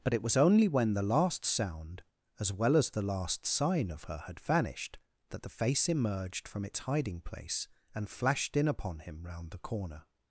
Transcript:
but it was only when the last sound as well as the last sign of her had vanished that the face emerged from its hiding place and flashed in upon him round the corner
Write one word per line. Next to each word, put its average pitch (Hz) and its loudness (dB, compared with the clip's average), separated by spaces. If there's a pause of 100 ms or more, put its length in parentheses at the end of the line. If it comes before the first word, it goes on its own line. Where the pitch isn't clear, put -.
but 120 2
it 107 0
was 117 2
only 202 8
when 120 4
the 101 0
last 135 2
sound 82 -4 (380)
as 95 -2
well 110 4
as 151 4
the 101 -2
last 95 -4
sign 147 0
of 76 -10
her 80 -8
had 85 -10
vanished 135 -2 (320)
that - -10
the 87 -10
face - 0
emerged 104 0
from 101 -4
its - -8
hiding 127 -2
place - -8 (260)
and 104 -6
flashed - 0
in 151 4
upon 92 -2
him 80 -10
round 85 -8
the 85 -10
corner 87 -6 (240)